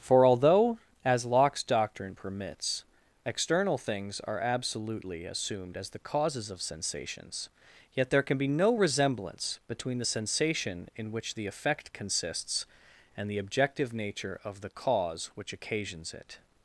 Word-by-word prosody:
For 130 Hz, 0 st, +8 dB
although, 180 Hz, -, +7 dB, 0.3 s
as 125 Hz, -1 st, +4 dB
Locke's 130 Hz, +4 st, +5 dB
doctrine 105 Hz, -3 st, 0 dB
permits, 95 Hz, 0 st, -4 dB, 0.4 s
external 180 Hz, -1 st, +2 dB
things 100 Hz, -3 st, -5 dB
are 105 Hz, -, -4 dB
absolutely 110 Hz, -8 st, -3 dB
assumed 90 Hz, -4 st, -5 dB
as 95 Hz, +1 st, -7 dB
the -, -, -13 dB
causes 145 Hz, -8 st, -1 dB
of 90 Hz, -2 st, -10 dB
sensations, 85 Hz, -2 st, -5 dB, 0.5 s
yet 130 Hz, -1 st, +2 dB
there 140 Hz, -1 st, +6 dB
can 140 Hz, 0 st, 0 dB
be 135 Hz, 0 st, +1 dB
no 190 Hz, +12 st, +5 dB
resemblance 140 Hz, -, +2 dB
between 120 Hz, +2 st, -5 dB
the 120 Hz, -, -3 dB
sensation 110 Hz, -, 0 dB
in 110 Hz, -1 st, -8 dB
which 115 Hz, 0 st, -5 dB
the 105 Hz, -3 st, -5 dB
effect 145 Hz, +9 st, -2 dB
consists 100 Hz, -4 st, -1 dB, 0.5 s
and 100 Hz, 0 st, -5 dB
the 105 Hz, -, -3 dB
objective 135 Hz, +5 st, +1 dB
nature 100 Hz, -3 st, -5 dB
of 100 Hz, -2 st, -9 dB
the 100 Hz, -1 st, -10 dB
cause -, -, -1 dB
which -, -, -9 dB
occasions 95 Hz, -7 st, -5 dB
it. -, -, -15 dB
115 Hz, 145 wpm, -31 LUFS, 100-140 Hz, 0.5 s, For